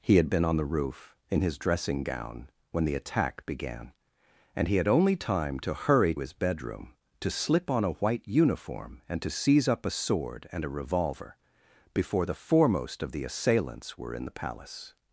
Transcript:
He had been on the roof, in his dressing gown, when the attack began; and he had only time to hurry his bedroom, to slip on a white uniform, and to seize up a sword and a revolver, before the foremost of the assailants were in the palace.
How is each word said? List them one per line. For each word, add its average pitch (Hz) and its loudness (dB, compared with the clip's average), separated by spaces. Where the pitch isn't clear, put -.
He 104 6
had 80 6
been 85 4
on 82 2
the 76 0
roof, 71 -4
in 82 2
his 82 0
dressing 82 0
gown, 60 -8
when 82 2
the 73 0
attack 69 -4
began; 60 -8
and 85 0
he 98 2
had 87 2
only 185 4
time 76 -2
to - -6
hurry 104 4
his 67 -6
bedroom, 65 -6
to 98 -2
slip - 0
on 123 0
a 90 0
white 110 -2
uniform, 73 0
and 85 -2
to 78 -4
seize 139 4
up 123 -2
a 95 0
sword 65 -4
and 85 -4
a 69 -6
revolver, 71 -4
before 95 0
the 87 -4
foremost 117 2
of 69 -6
the 69 -6
assailants 71 -2
were 60 -8
in 64 -6
the - -10
palace. - -10